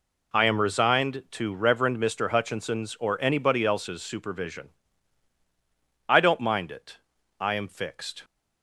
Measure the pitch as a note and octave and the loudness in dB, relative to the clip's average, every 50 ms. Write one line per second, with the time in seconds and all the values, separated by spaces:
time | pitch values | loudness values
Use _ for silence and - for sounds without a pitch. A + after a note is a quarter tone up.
0 | _ _ _ _ _ _ - A2 A2 A2 A2 G#2+ G#2 G2+ - - A#2 A#2 B2 C3 | _ _ _ _ _ _ 2 4 4 4 4 2 0 0 2 2 4 4 4 2
1 | C3+ C#3 C3 C3+ - _ - - A#2 G#2+ F#2+ F#2 G#2+ A#2 B2 A#2 B2+ B2+ B2 A2+ | 0 -2 -6 -8 -14 _ -6 -4 -4 -4 -2 2 4 2 4 4 2 0 0 0
2 | A2+ A2 - - A2+ F#2 A2+ A#2 A2+ - A#2 G#2+ - - A#2 A2+ A2 G#2+ - - | -2 -2 0 -2 -2 0 2 0 0 0 -6 -6 -4 -4 -4 -4 -4 -8 -8 -4
3 | A#2+ G#2+ G2+ - C3+ C3 D3+ D3 B2+ C3+ C3 B2 A2 G#2+ G#2 G2 - - F2+ E2 | -2 -2 -2 0 0 0 0 2 2 0 2 2 2 0 0 0 -4 -10 -10 -10
4 | - - - G#2 - G#2 F#2 F#2 F2+ E2 - D2+ C#2 C#2+ _ _ _ _ _ _ | -10 -10 -10 -8 -8 -8 -8 -6 -8 -8 -8 -14 -16 -18 _ _ _ _ _ _
5 | _ _ _ _ _ _ _ _ _ _ _ _ _ _ _ _ _ _ _ _ | _ _ _ _ _ _ _ _ _ _ _ _ _ _ _ _ _ _ _ _
6 | _ - B2 D#3+ F3 F3+ D#3+ - A#2+ A2+ A2 G2+ F2+ D#2 C#2+ - _ - - _ | _ 4 6 6 6 6 2 2 2 0 0 0 -2 -6 -12 -16 _ -20 -20 _
7 | _ _ _ _ _ _ _ _ F#2+ G#2 G#2 G#2 G2+ F#2+ - - G2 D#2+ - - | _ _ _ _ _ _ _ _ -2 -2 -2 -2 -4 -8 -6 -8 -8 -8 -8 -12
8 | - - - - - _ _ _ _ _ _ _ | -14 -14 -14 -14 -20 _ _ _ _ _ _ _